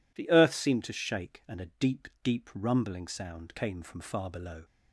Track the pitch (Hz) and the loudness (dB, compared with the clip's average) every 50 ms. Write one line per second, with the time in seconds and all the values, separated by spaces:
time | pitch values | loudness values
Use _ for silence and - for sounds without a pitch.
0 | _ _ _ - 147 - 170 165 165 156 - - - 147 131 113 - - 107 - | _ _ _ -10 0 6 8 8 8 8 4 0 2 2 2 2 0 -6 -8 -8
1 | - - 117 98 87 - - - _ - 90 90 92 85 _ _ - 131 131 131 | -4 -4 -4 -4 -4 -8 -14 -20 _ -12 -10 -10 -10 -12 _ _ 0 0 0 -2
2 | - - _ _ _ 127 120 120 _ - - 101 98 117 123 131 113 104 90 90 | -10 -20 _ _ _ 0 0 0 _ -10 -10 -4 0 2 2 2 2 0 -4 -8
3 | 87 - - - 98 87 82 82 85 85 - - 123 107 92 87 85 - - 87 | -8 -10 -10 -10 -10 -10 -10 -12 -14 -14 -8 -6 -4 -4 -4 -8 -12 -12 -12 -12
4 | - - - 104 95 92 87 87 87 87 85 80 82 _ _ _ _ _ | -10 -6 -6 -6 -6 -6 -8 -10 -10 -10 -12 -12 -16 _ _ _ _ _